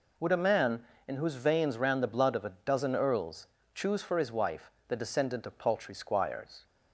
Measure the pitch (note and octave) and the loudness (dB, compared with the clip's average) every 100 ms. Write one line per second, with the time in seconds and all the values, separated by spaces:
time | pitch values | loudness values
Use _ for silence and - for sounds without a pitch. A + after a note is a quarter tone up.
0 | _ _ E3+ F3+ F#3 G3+ B2+ A#2 - - | _ _ 0 2 4 4 2 0 -8 -18
1 | - C3+ E3 C3 C3+ D#3+ D#3 A#2 C3 C3+ | -8 -4 -4 0 2 4 2 0 0 2
2 | A#2+ A#2 C3 A#2 G2+ F#2+ - C3+ C3+ B2+ | 0 4 2 2 -6 -6 0 0 2 2
3 | C#3 A#2 E2 D#2 - _ _ - G3 G3+ | 2 0 -2 -10 -20 _ _ -6 -2 -2
4 | - F3 B2+ A2+ F#2+ D#2 - _ _ A#2 | -2 -2 0 0 -2 -4 -14 _ _ -6
5 | A2+ - C3+ A#2+ G#2+ _ A#2+ G#2+ - G2+ | -2 -2 -2 -4 -8 _ -2 -2 -6 -14
6 | - G2+ E2+ A#1 - - _ _ _ | -2 0 0 -4 -12 -20 _ _ _